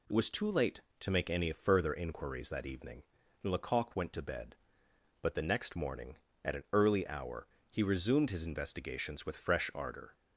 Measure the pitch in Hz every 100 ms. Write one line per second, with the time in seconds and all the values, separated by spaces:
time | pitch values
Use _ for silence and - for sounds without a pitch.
0 | _ 107 - - 214 180 113 - _ _
1 | - 92 87 87 82 - - 95 78 76
2 | 85 - 71 65 - 71 65 65 62 62
3 | - _ _ _ 101 92 - 120 117 98
4 | 85 - 73 64 58 - _ _ _ _
5 | _ _ 85 - 80 110 - 87 71 65
6 | 62 - _ _ - 69 - 104 104 101
7 | - 73 64 60 - _ _ - 98 95
8 | 92 139 143 92 82 73 71 - 69 65
9 | - 73 - - - 87 - - 67 64
10 | 60 _ _